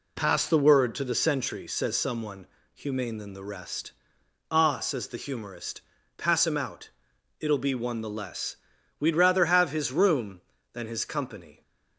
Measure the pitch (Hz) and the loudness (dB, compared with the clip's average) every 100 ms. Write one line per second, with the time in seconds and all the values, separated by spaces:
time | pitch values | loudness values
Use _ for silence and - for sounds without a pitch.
0 | _ - 151 151 - 156 143 139 127 - | _ -2 0 0 2 6 8 8 6 -2
1 | 131 120 160 139 - 104 87 - 123 - | -2 0 0 0 -2 -8 -8 -4 -2 0
2 | 139 117 110 98 92 _ _ - 147 131 | -2 -4 -6 -10 -16 _ _ -10 -4 -2
3 | 123 110 104 98 98 95 90 - - _ | -4 -6 -8 -8 -8 -8 -8 -10 -10 _
4 | _ _ _ _ _ 160 156 123 - 131 | _ _ _ _ _ 2 2 0 -4 -4
5 | - 117 - 127 101 90 - - _ _ | -6 -8 -6 -6 -6 -10 -10 -12 _ _
6 | _ - 170 170 165 147 120 87 - _ | _ -4 0 2 0 -2 -4 -10 -18 _
7 | _ _ _ _ 151 143 139 127 120 117 | _ _ _ _ 0 2 2 0 -2 -4
8 | 110 107 95 82 - - _ _ _ _ | -4 -6 -8 -8 -10 -10 _ _ _ _
9 | 156 160 180 185 170 180 170 151 135 135 | 0 4 4 4 4 4 4 0 -2 4
10 | 196 143 107 95 _ _ _ 120 113 117 | 4 4 0 -10 _ _ _ -10 -6 -6
11 | - 151 127 104 82 73 _ _ _ | -4 -4 -6 -10 -16 -20 _ _ _